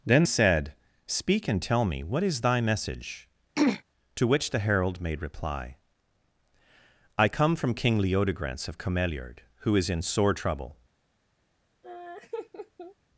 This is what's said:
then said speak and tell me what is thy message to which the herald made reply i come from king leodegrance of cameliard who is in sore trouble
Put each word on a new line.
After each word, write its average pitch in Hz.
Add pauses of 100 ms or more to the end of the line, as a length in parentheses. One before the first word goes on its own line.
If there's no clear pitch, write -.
then 131
said 87 (340)
speak -
and 104
tell 117
me 69
what 117
is 160
thy 123
message - (880)
to 127
which 135
the 123
herald 95
made 80
reply 71 (1400)
i 107
come 156
from 127
king 113
leodegrance 95
of -
cameliard 82 (160)
who 107
is 90
in 85
sore 101
trouble 69 (2500)